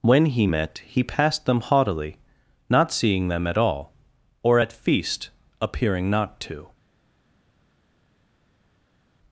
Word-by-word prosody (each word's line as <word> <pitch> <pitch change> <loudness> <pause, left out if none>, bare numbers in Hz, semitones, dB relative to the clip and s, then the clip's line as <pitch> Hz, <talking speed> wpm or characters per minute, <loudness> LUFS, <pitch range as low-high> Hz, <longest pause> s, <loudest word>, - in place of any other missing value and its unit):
When 130 +6 +6
he 120 -8 +1
met 80 -4 -2
he 125 - -1
passed 150 +4 0
them 125 -2 +2
haughtily, 100 - 0 0.5
not - - +4
seeing 95 -4 +1
them 85 0 -2
at 85 - -2
all, 70 +1 0 0.5
or 120 0 +5
at 115 -1 +2
feast 115 - -2 0.3
appearing 95 -1 -1
not 105 -1 -2
to. - - -11
110 Hz, 115 wpm, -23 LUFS, 85-125 Hz, 0.5 s, When